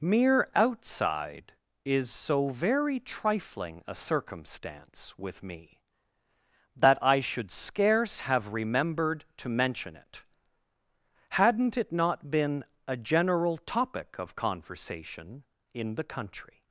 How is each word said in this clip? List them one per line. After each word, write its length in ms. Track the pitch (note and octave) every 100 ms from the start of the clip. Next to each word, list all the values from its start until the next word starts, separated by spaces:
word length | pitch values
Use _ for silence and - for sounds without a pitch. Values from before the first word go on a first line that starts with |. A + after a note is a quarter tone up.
Mere 460 | E3 A3 B3+ C4 -
outside 960 | - A#3+ A#3 - - F2 D#2 D2+ D2 - _ _ _
is 240 | C#3 C#3 B2
so 380 | - - C#3+ C#3
very 500 | B2 F3 C4 D4 C4
trifling 840 | - - G#3+ G#3+ - - F2 E2 -
a 60 |
circumstance 1200 | F#2+ - D3+ - F2 D#2 - F2+ D2 C#2+ - -
with 280 | - F#2+ -
me, 380 | G2 E2+ E2 _ _ _ _ _ _ _ _ _ _
that 220 | - C3+ C3+
I 160 | C3 C#3
should 320 | B2+ - G2+
scarce 720 | - - - G3+ A3 A3+ -
have 300 | - B2+ G#2
remembered 760 | A2 A2 B2 E3 D#3 D#3 D#3 - -
to 100 | C3
mention 480 | A#2 C3 B2 F#2
it, 280 | D#2 - - _ _ _ _ _ _ _ _ _ _ _
hadn't 480 | - G#3 A3 B3 B3
it 140 | -
not 400 | E3+ E3+ C3 C#3+
been 340 | D#3 D3 C#3+ - _ -
a 100 | B2+
general 600 | A2 D#3+ F3+ F3 E3+ E3
topic 600 | - A3+ B3+ - D2+ -
of 180 | F2+
conversation 1080 | - A2+ F2+ - F2 - E2+ D#2+ - E2 C3 - _ _
in 220 | A#2+ A2
the 80 | A2+
country. 540 | D#3 - G#2+ - - _ _